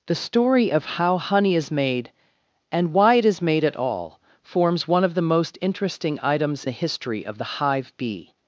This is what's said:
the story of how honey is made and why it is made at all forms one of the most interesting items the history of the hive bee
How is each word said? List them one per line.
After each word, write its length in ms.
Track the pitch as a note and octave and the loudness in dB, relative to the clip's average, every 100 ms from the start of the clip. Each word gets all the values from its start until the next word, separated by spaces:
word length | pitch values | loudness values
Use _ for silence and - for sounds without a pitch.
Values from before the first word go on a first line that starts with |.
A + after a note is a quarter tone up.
| - | -4
the 80 | |
story 560 | E3 - A#3 B3 C4 A#3 | -6 0 2 4 4 4
of 260 | D#3 - - | 0 -2 -2
how 220 | F3 F3+ | 0 0
honey 360 | - G3+ G3+ | 2 2 4
is 140 | E3+ C#3+ | 2 0
made 420 | D3 C3+ B2+ A#2+ _ _ _ _ _ _ | -2 0 -2 -6 _ _ _ _ _ _
and 200 | E3+ F3+ | -2 0
why 240 | E3 G#3 | 4 4
it 100 | A#3+ | 6
is 160 | A3 F#3 | 2 2
made 220 | E3+ D#3 | 0 2
at 120 | D3 | 0
all 440 | - B2+ G2 E2 _ _ _ | 0 -4 -4 -8 _ _ _
forms 460 | _ F#3 E3+ E3+ - | _ 0 2 0 0
one 160 | F3 | 2
of 100 | F#3 | 2
the 80 | E3+ | 0
most 380 | E3 E3 E3 - | 0 0 0 -4
interesting 560 | - F#3+ G3 - D#3+ D3 | -6 -2 -6 -4 -6 -4
items 420 | C3 D3 D3 C#3+ | -2 0 -2 -2
the 80 | C3+ | -6
history 540 | A#2+ E3 - B2+ G#2+ G2 | -4 -6 -4 -6 -6 -8
of 120 | G#2+ | -10
the 220 | A#2 - | -10 -2
hive 320 | C#3+ C3+ B2 - | -2 -2 -4 -8
bee 360 | B2 F#2+ D#2 _ | -8 -6 -12 _